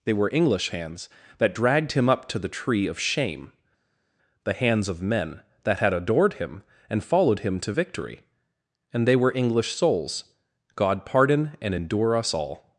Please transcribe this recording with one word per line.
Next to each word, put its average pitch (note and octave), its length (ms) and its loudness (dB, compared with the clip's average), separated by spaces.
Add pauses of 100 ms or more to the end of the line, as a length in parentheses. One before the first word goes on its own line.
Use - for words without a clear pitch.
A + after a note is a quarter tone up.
They A2+ 100 0
were G2+ 200 2
English C#3 360 2
hands E2+ 400 -10 (280)
that G#2 160 2
dragged C3 380 2
him B2+ 180 2
up - 200 0
to A2 100 -4
the F#2 100 -4
tree G#2 380 -2
of - 120 -6
shame; D#2 520 -4 (920)
the G2 100 -2
hands A2 340 2
of F2 140 -6
men F#2 400 -4 (220)
that G2+ 160 0
had G#2 120 2
adored A2 420 2
him E2+ 280 -10 (260)
and A2 160 -2
followed E3 360 2
him F#2+ 220 -4
to A2 100 -6
victory. G2+ 500 -6 (720)
And A#2 160 2
they B2+ 80 6
were B2+ 180 4
English A#2+ 400 0
souls G2+ 500 -2 (500)
(God G2 320 0
pardon D3 540 2
and G2 160 -2
endure G#2+ 420 0
us A2+ 160 -2
all!) D2+ 340 -6 (120)